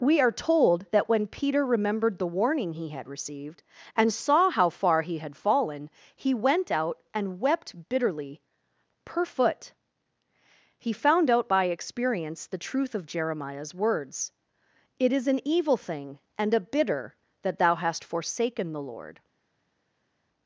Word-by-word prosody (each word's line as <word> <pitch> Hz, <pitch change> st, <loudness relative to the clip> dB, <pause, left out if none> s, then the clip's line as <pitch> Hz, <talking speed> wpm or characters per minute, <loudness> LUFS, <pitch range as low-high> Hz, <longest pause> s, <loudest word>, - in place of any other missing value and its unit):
We 295 Hz, +5 st, +5 dB
are 250 Hz, -3 st, +6 dB
told 215 Hz, -, +3 dB
that 210 Hz, -1 st, +4 dB
when 220 Hz, -2 st, +2 dB
Peter 280 Hz, +6 st, 0 dB
remembered 220 Hz, -4 st, +1 dB
the 185 Hz, -, -1 dB
warning 200 Hz, -, 0 dB
he 160 Hz, 0 st, -8 dB
had 135 Hz, -4 st, -10 dB
received, 145 Hz, +2 st, -9 dB, 0.3 s
and 225 Hz, 0 st, +5 dB
saw 295 Hz, -, +4 dB
how 180 Hz, -, +3 dB
far 165 Hz, -2 st, +2 dB
he 165 Hz, 0 st, -5 dB
had 150 Hz, -2 st, -10 dB
fallen," 155 Hz, -, 0 dB, 0.2 s
he 270 Hz, -1 st, 0 dB
went 275 Hz, -, +2 dB
out 160 Hz, +1 st, 0 dB, 0.2 s
and 195 Hz, -4 st, -4 dB
wept 270 Hz, -, -1 dB
bitterly 160 Hz, -, -2 dB, 0.6 s
per 345 Hz, +1 st, -1 dB
foot 255 Hz, -8 st, -1 dB, 1.0 s
He 230 Hz, -2 st, -3 dB
found 300 Hz, -, +4 dB
out 235 Hz, -2 st, +3 dB
by 190 Hz, -1 st, +4 dB
experience 175 Hz, -2 st, -3 dB
the 185 Hz, -, -7 dB
truth 265 Hz, +7 st, -3 dB
of 195 Hz, -6 st, -4 dB
Jeremiah's 150 Hz, -2 st, -5 dB
words, 215 Hz, +5 st, -2 dB, 0.7 s
It 255 Hz, 0 st, +3 dB
is 275 Hz, 0 st, 0 dB
an 265 Hz, -1 st, +2 dB
evil 310 Hz, -3 st, +3 dB
thing 140 Hz, -8 st, -9 dB, 0.2 s
and 210 Hz, +1 st, +1 dB
a 230 Hz, -, +4 dB
bitter 290 Hz, -, -1 dB, 0.3 s
that 190 Hz, -2 st, -3 dB
thou 170 Hz, -2 st, +5 dB
hast 165 Hz, -1 st, -2 dB
forsaken 210 Hz, +3 st, -3 dB
the 150 Hz, -2 st, -6 dB
Lord." 135 Hz, -, -12 dB
205 Hz, 150 wpm, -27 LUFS, 165-255 Hz, 1.0 s, are